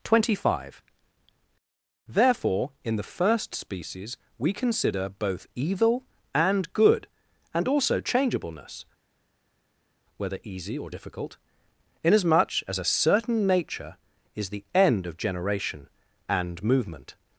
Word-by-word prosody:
Twenty 225 -2 +3
five), - - -1 1.3
therefore 145 - +2
in 115 -2 -1
the 105 - -3
first 215 +5 0
species 95 +5 -7 0.2
we 150 +9 +1
consider 205 - 0
both 100 -1 -4
evil 210 - +1 0.3
and 180 +4 +2
good, 415 - +5 0.5
and - - 0
also 280 0 +3
changeableness, 220 - -2 1.3
whether - - -4
easy 95 -2 -7
or - - -9
difficult; - - -10 0.7
inasmuch 170 -3 +4
as 95 0 -2
a 90 - -4
certain 205 - +3
nature 185 -3 -1 0.4
is 105 -3 -4
the 100 -1 -8
end 120 - +5
of 80 -1 -9
generation 95 -6 -3 0.4
and 90 0 -2
movement. 105 - -1
135 Hz, 110 wpm, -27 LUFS, -, 1.3 s, good